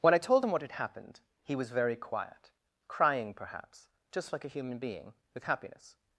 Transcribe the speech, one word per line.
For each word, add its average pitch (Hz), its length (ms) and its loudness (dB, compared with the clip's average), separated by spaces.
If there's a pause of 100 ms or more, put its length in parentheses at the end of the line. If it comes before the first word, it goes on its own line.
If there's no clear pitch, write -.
When 165 140 8
I 170 100 2
told 254 180 6
him 226 100 0
what 156 100 0
had 135 100 -12
happened, - 480 -8 (240)
he 143 120 -4
was 123 160 -2
very 120 260 2
quiet; - 540 -8 (360)
crying, 131 460 2
perhaps, - 560 -14 (240)
just 180 180 -4
like 147 140 -6
a 139 80 -12
human 127 260 -6
being, 104 340 -8 (200)
with 123 100 -12
happiness. - 540 -6 (200)